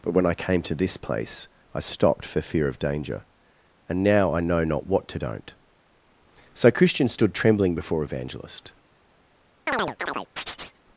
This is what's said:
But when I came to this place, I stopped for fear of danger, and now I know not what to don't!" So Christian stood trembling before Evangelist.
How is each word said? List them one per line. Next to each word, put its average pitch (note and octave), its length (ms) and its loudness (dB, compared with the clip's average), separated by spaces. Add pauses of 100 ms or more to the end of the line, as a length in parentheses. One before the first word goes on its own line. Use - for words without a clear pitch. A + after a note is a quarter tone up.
But F2+ 120 -4
when F2+ 120 4
I E2+ 80 4
came F2+ 300 0
to E2 120 -4
this F#2 220 0
place, - 500 -4 (260)
I C2+ 60 -4
stopped - 460 2
for - 160 -4
fear D2+ 260 0
of B1+ 120 -6
danger, C#2+ 460 -4 (640)
and F2+ 140 -2
now G2 320 4
I E2+ 60 0
know E2+ 240 2
not D#2 220 -2
what F#2+ 240 0
to - 100 -8
don't!" A1+ 380 -8 (960)
So - 180 6
Christian D3 380 4
stood G#2 260 2
trembling G2+ 400 2
before D#2+ 280 -2
Evangelist. C2 720 -10 (2250)